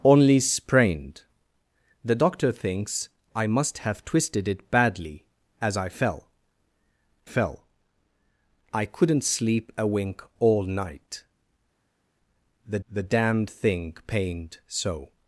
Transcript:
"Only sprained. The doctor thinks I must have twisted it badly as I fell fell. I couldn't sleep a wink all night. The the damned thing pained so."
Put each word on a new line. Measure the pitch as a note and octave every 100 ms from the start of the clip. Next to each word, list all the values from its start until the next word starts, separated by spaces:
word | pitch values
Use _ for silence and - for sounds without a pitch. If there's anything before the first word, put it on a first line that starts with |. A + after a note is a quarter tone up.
"Only | C3+ C#3+ C#3 C3+
sprained. | C3 - - C3 A2+ D#2 C#2+ - _ _ _ _ _ _ _ _
The | A2+
doctor | A#2 E3 F3+ C3+
thinks | - G2 F#2 G#2 - - _ _
I | A2 G#2+
must | A#2 D3 -
have | A2 G2+
twisted | - D#3+ - G#2+ G2
it | F#2+ _
badly | A#2+ A#2+ G2 D#2+ D2 _ _ _ _
as | A2 G2+
I | F#2
fell | - A#2+ D#2 _ _ _ _ _ _ _ _ _ _
fell. | - B2+ F#2 - _ _ _ _ _ _ _ _ _ _ _
I | A2 G#2
couldn't | - E3 D3+
sleep | - - A2+ A2+ - -
a | G#2+
wink | G#2 G2 - - _
all | A#2 G#2+
night. | F#2+ F#2+ F#2 C#2+ _ - _ _ _ _ _ _ _ _ _ _ _ _ _ _ -
The | G#2 -
the | G2
damned | F#2+ A2+ A2+ A2 G#2
thing | - A2 F2+ E2 - -
pained | G#2 F#2 E2+ E2 - _
so." | - G2+ D#2+ C2+ _